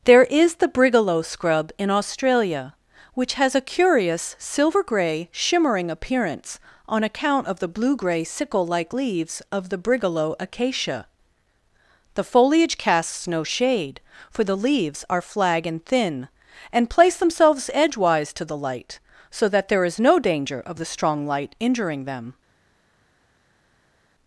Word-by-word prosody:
There 245 Hz, +1 st, +11 dB
is 325 Hz, +6 st, +3 dB
the 360 Hz, 0 st, +2 dB
Brigalow 235 Hz, -, +3 dB
Scrub 160 Hz, -2 st, -2 dB
in 195 Hz, 0 st, -2 dB
Australia, 200 Hz, -, 0 dB, 0.4 s
which 255 Hz, -1 st, -2 dB
has 265 Hz, 0 st, +2 dB
a 270 Hz, -1 st, 0 dB
curious 240 Hz, -, +2 dB
silver 320 Hz, +7 st, +1 dB
grey 175 Hz, -, -2 dB
shimmering 235 Hz, -, +1 dB
appearance 245 Hz, +10 st, -5 dB, 0.3 s
on 220 Hz, 0 st, -1 dB
account 270 Hz, +4 st, -1 dB
of 195 Hz, -2 st, -6 dB
the 185 Hz, -, -3 dB
blue 235 Hz, +11 st, -1 dB
grey 175 Hz, -8 st, -2 dB
sickle 205 Hz, -, -3 dB
like 170 Hz, +3 st, -4 dB
leaves 200 Hz, -11 st, -4 dB
of 195 Hz, -2 st, -5 dB
the 195 Hz, -, -4 dB
Brigalow 180 Hz, -7 st, -1 dB
Acacia. 245 Hz, +7 st, -4 dB, 1.1 s
The -, -, -3 dB
foliage 290 Hz, +6 st, +4 dB
casts 165 Hz, +2 st, 0 dB
no 165 Hz, -2 st, -2 dB
shade, 225 Hz, -, -1 dB, 0.3 s
for 225 Hz, -, -1 dB
the 195 Hz, -1 st, -1 dB
leaves 205 Hz, -, -1 dB
are 180 Hz, -1 st, 0 dB
flag 180 Hz, -3 st, -1 dB
and 165 Hz, -1 st, -6 dB
thin, 170 Hz, -, -2 dB, 0.4 s
and 235 Hz, 0 st, +2 dB
place 345 Hz, +3 st, +5 dB
themselves 320 Hz, -6 st, +3 dB
edgewise 180 Hz, -, +2 dB
to 175 Hz, -, -8 dB
the 155 Hz, -2 st, -8 dB
light, 130 Hz, -4 st, -8 dB, 0.3 s
so 220 Hz, -, 0 dB
that 195 Hz, -1 st, +1 dB
there 195 Hz, -4 st, +2 dB
is 175 Hz, +3 st, -3 dB
no 315 Hz, +9 st, +6 dB
danger 140 Hz, -, -2 dB
of 175 Hz, -3 st, -11 dB
the 165 Hz, -, -7 dB
strong 150 Hz, -4 st, -2 dB
light 140 Hz, -1 st, -5 dB
injuring 210 Hz, -, -2 dB
them. 130 Hz, -2 st, -10 dB
195 Hz, 145 wpm, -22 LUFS, 165-255 Hz, 1.1 s, There